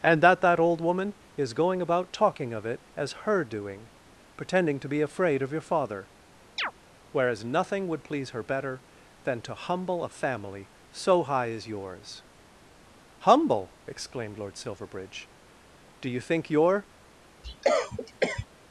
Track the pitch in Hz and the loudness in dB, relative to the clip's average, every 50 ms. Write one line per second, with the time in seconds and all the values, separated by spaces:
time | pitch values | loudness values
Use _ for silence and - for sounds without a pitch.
0 | - 156 165 156 156 175 185 175 - 175 175 165 165 170 170 160 165 170 175 185 | 6 4 4 8 8 8 8 8 6 4 6 6 4 2 2 2 0 0 0 0
1 | 190 208 202 - - - - - 143 117 113 143 160 180 185 185 175 160 170 175 | -2 -6 -8 -12 -20 -12 -4 -4 -4 -2 0 0 2 2 2 0 0 0 0 0
2 | 175 - - - 214 202 - - 147 120 117 107 101 113 123 - - - - 160 | 0 -4 0 2 2 2 2 0 -8 -6 -6 -6 -6 -6 -6 -8 -10 -14 -8 -6
3 | 147 135 - - - 214 214 190 151 113 113 104 101 101 98 101 113 113 - - | -6 -6 -6 -6 -2 0 0 0 0 -2 -4 -6 -6 -8 -10 -12 -16 -20 -20 -20
4 | - - - - - - - - - - 180 185 180 156 139 135 - 135 143 147 | -20 -20 -20 -20 -20 -20 -14 -14 -8 0 2 2 2 2 0 -2 -4 -4 0 0
5 | 151 143 - - 185 170 143 131 135 131 147 160 - - 180 160 135 104 104 98 | 0 -2 0 0 2 2 2 0 0 -2 -4 -8 -4 -2 0 0 0 -2 -6 -10
6 | - - - - - - - - - - - - - - - - - - - - | -10 -14 -20 -20 -20 -20 -20 -20 -20 -14 -10 -8 -8 -8 -10 -14 -20 -20 -20 -20
7 | - - - 143 127 123 117 98 110 120 131 170 185 - 202 196 196 175 160 143 | -20 -4 0 2 2 2 0 -2 -4 -2 0 0 0 0 -2 -4 -2 -4 -4 -6
8 | - - 151 143 135 - - 120 107 - 135 135 143 135 131 131 - - - - | -4 -6 -6 -6 -6 -6 -8 -8 -4 -2 -4 -4 -2 -6 -8 -10 -14 -20 -20 -20
9 | - - - - - 143 127 117 - - 110 - - - 180 185 185 180 185 170 | -20 -20 -20 -8 -4 -4 -4 -4 -6 -10 -12 -10 -4 -4 -4 -2 -2 -4 -4 -4
10 | 156 - - - - 143 127 110 101 98 95 101 98 - - - - - - - | -4 -6 -6 -4 -2 -2 -2 -4 -6 -10 -12 -12 -14 -16 -20 -20 -20 -20 -16 -2
11 | - 196 185 175 151 127 143 131 123 117 113 110 98 110 107 101 98 95 92 98 | 4 6 6 6 4 2 0 0 0 -2 -4 -8 -8 -8 -8 -8 -8 -10 -12 -14
12 | 110 - - - - - - - - - - - - - - - - - - - | -16 -18 -18 -18 -20 -20 -20 -20 -20 -20 -20 -20 -20 -20 -20 -20 -20 -20 -20 -20
13 | - - - - - 185 226 285 339 240 123 104 92 - - - - - 104 - | -20 -20 -20 0 6 8 8 8 8 4 2 0 0 -6 -14 -18 -16 -16 -14 -14
14 | - - - 131 113 104 101 107 104 98 - - - 120 101 - 104 - - 98 | -14 -12 -8 -8 -8 -8 -8 -10 -10 -10 -10 -10 -10 -10 -10 -10 -12 -12 -10 -12
15 | 95 98 - - - - - - - - - - - - - - - - - - | -12 -12 -14 -18 -18 -18 -20 -20 -20 -20 -20 -20 -20 -20 -20 -20 -20 -20 -18 -10
16 | - 131 120 123 - - 170 165 151 - 156 151 160 175 190 202 196 - - - | -8 -6 -4 -6 -2 0 0 0 0 2 4 4 6 6 4 2 -2 -8 -20 -20
17 | - - - - - - - - - - - - - - - - - - - - | -20 -20 -20 -20 -20 -20 -20 -16 -16 -16 -16 0 2 2 2 2 0 -4 -8 -12
18 | - - - - - - 1017 960 - - - - - - | -12 -12 -4 -4 -4 -4 -2 -8 -10 -12 -20 -20 -20 -20